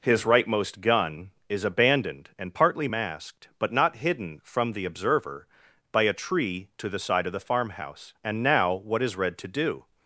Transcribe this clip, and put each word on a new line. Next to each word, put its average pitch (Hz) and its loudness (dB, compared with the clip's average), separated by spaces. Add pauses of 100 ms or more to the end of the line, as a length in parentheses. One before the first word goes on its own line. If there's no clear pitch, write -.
His 117 4
rightmost 110 4
gun 92 0 (180)
is 101 -2
abandoned 101 2
and 92 -8
partly 160 2
masked, 107 -6 (100)
but 107 -2
not 139 2
hidden, 113 -4
from 117 -2
the 98 -6
observer, 87 -4 (440)
by 110 4
a 104 2
tree 101 -4 (100)
to 107 -8
the 92 -6
side 90 0
of 87 -4
the 95 -6
farmhouse. 104 -6
And 110 -4
now, 113 2
what 107 -2
is 110 -2
Red 92 -2
to 95 -12
do? 104 -4 (180)